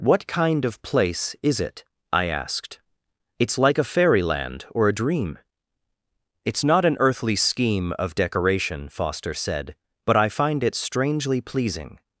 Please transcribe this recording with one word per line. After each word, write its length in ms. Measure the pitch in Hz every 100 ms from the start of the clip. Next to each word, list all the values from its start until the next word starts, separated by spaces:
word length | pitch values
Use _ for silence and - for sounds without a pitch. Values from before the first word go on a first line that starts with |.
"What 240 | 107 202
kind 400 | - 175 165 156
of 160 | 127 -
place 540 | - 135 92 85 - -
is 160 | 147 123
it?" 240 | 78 - _ _ _
I 140 | 87
asked. 540 | 87 76 64 - - - _ _ _ _ _ _
"It's 220 | 123 -
like 180 | 135 147
a 60 |
fairyland, 840 | 131 175 175 110 85 73 65 67 -
or 180 | 117 107
a 60 |
dream." 420 | 104 123 170 90 - _ _ _ _ _ _ _ _ _ _
"It's 200 | - -
not 220 | 143 175
an 120 | 175 151
earthly 360 | 131 127 113
scheme 580 | 101 - - 120 101 87 -
of 160 | 92
decoration," 760 | 92 90 92 92 95 - 76 71
Foster 460 | - 82 73 82
said, 400 | 78 - 76 69 - _ _ -
"but 100 | 110
I 100 | 107
find 360 | - 151 147
it 100 | 120
strangely 680 | - - 123 139 151 135 127
pleasing." 600 | - 135 117 85 65 50 _ _